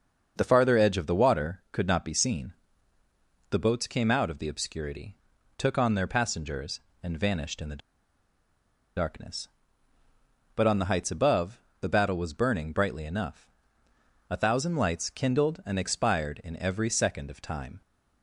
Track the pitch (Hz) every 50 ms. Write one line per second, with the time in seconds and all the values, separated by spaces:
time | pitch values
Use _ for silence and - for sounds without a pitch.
0 | _ _ _ _ _ _ _ - 101 - 127 123 127 127 123 113 107 107 95 98
1 | 78 78 87 92 120 131 113 80 73 80 90 - _ _ - - 98 92 92 80
2 | - 80 78 - - - 101 73 62 - - _ _ _ _ _ _ _ _ _
3 | _ _ _ _ _ _ _ _ _ _ - 92 - 110 120 120 - - - 131
4 | 117 110 120 139 120 82 80 71 78 76 73 - - - - 80 73 71 - -
5 | - 101 - _ _ _ _ _ _ _ _ - - 135 135 139 123 113 107 98
6 | 92 92 - 120 120 - - 85 76 76 71 67 67 - - - _ _ _ _
7 | - 87 82 76 98 101 98 80 71 - - - 85 76 73 71 _ _ _ _
8 | _ _ _ _ _ _ _ _ _ _ _ _ _ _ _ _ _ _ _ 92
9 | 85 78 - - - - - - - _ _ _ _ _ _ _ _ _ _ _
10 | _ _ _ _ _ _ _ _ _ _ _ - 110 110 107 98 92 90 101 87
11 | - - 87 80 131 147 123 92 87 95 117 _ _ _ _ _ - 90 113 104
12 | 101 98 92 85 87 80 76 - 120 131 117 85 76 80 76 - 101 95 62 78
13 | 78 78 85 107 98 71 - - - _ _ _ _ _ _ _ _ _ _ _
14 | _ _ _ _ _ _ 95 - - 107 117 135 139 175 170 151 110 87 85 -
15 | - - _ - - 131 127 139 147 156 160 - - 104 98 95 92 - - -
16 | - 117 98 82 78 73 73 - - 85 82 - 87 95 92 104 110 117 - -
17 | 113 95 - 78 71 69 69 - - - 82 71 65 62 - 95 _ _ _ _
18 | _ _ _ _